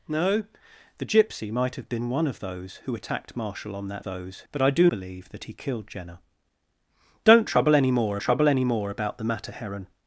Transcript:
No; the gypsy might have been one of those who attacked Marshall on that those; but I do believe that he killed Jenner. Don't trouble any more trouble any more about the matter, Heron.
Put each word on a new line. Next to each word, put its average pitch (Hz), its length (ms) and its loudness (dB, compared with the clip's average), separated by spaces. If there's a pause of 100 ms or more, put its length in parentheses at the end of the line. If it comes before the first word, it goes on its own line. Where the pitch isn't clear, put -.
No; 185 380 -2 (520)
the 139 80 -6
gypsy 113 460 0
might 127 240 -2
have 113 120 -10
been 120 220 -4
one 147 180 -2
of 127 120 -6
those 92 460 -10
who 123 100 -4
attacked - 400 -10
Marshall 107 400 -8
on 98 140 -8
that 101 160 -10
those; 92 480 -10
but 135 100 -6
I 135 100 4
do 175 180 4
believe 92 420 -4
that - 140 -12
he 110 80 -12
killed 113 340 -8
Jenner. 87 320 -14 (1040)
Don't 226 220 8
trouble 147 280 4
any 131 160 6
more 110 280 2
trouble 131 280 2
any 135 160 2
more 110 260 0
about 104 280 -4
the 113 60 -8
matter, 113 280 -4
Heron. 98 360 -8 (200)